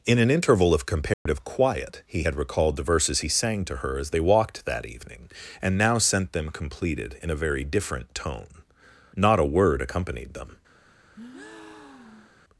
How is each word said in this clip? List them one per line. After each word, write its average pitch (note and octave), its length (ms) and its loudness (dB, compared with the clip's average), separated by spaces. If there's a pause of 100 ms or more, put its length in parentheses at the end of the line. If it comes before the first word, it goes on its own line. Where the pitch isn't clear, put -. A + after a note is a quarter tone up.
In A#2+ 100 4
an A#2+ 140 4
interval G#2 420 6
of D#2 140 0
comparative - 560 -2
quiet, - 640 -2
he E2 160 -4
had D2+ 160 -2
recalled D2+ 400 0
the C#2+ 80 -6
verses E2 360 2
he D2+ 120 -4
sang G#2+ 340 -2
to - 120 -6
her C2+ 220 -6
as C#2 120 -6
they D#2+ 100 0
walked G#2 460 4
that A#1 180 -4
evening, - 460 -16 (320)
and F#2+ 160 0
now A2+ 200 2
sent G2 360 0
them D#2 160 -2
completed - 720 -6
in E2 80 -4
a D#2 60 0
very C#2+ 280 -2
different D2 500 -4
tone. A1+ 340 -8 (680)
Not G2+ 240 4
a D2+ 60 6
word D2+ 340 4
accompanied C2 540 -6
them. B1 240 -14 (2000)